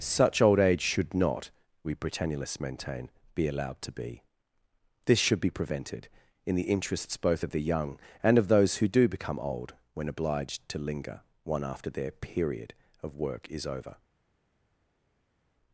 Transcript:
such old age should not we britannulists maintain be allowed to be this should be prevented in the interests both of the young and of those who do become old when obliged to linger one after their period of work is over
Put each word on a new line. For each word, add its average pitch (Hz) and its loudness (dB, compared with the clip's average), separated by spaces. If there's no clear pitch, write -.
such - 2
old 104 8
age 92 6
should - 0
not 85 0
we 78 -2
britannulists 76 -4
maintain 65 -8
be 80 0
allowed 69 -6
to 65 -10
be 60 -10
this 120 6
should 101 2
be 90 2
prevented - -6
in 95 -2
the 92 0
interests - -2
both 87 2
of 80 -4
the 78 -4
young 76 -2
and 117 6
of 101 2
those 101 4
who 110 2
do 117 4
become 78 -6
old 64 -6
when 78 -4
obliged 73 -4
to 80 -8
linger 73 -6
one 73 -2
after 67 -8
their 67 -6
period 67 -6
of 71 -10
work 69 -6
is 78 -8
over 65 -8